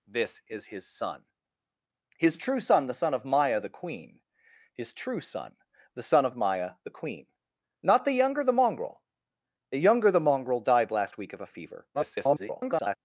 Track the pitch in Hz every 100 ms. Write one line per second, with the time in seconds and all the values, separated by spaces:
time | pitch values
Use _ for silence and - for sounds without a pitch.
0 | _ 117 113 - _ 110 - 101 - -
1 | 101 71 _ _ _ _ _ _ _ _
2 | _ _ 165 156 - 262 170 185 135 135
3 | 160 131 135 139 139 110 98 - 175 110
4 | - _ _ _ _ _ _ - 120 -
5 | - 220 - - 57 _ _ _ _ -
6 | 120 156 135 120 101 95 90 - - -
7 | 165 101 _ _ _ _ _ _ 160 247
8 | 285 254 269 277 262 240 240 127 78 -
9 | _ _ _ _ _ _ _ 135 180 240
10 | 214 180 151 135 127 123 107 123 107 110
11 | 98 - 95 98 98 - 151 - _ 143
12 | 151 - 135 156 202 - 254 165 101 98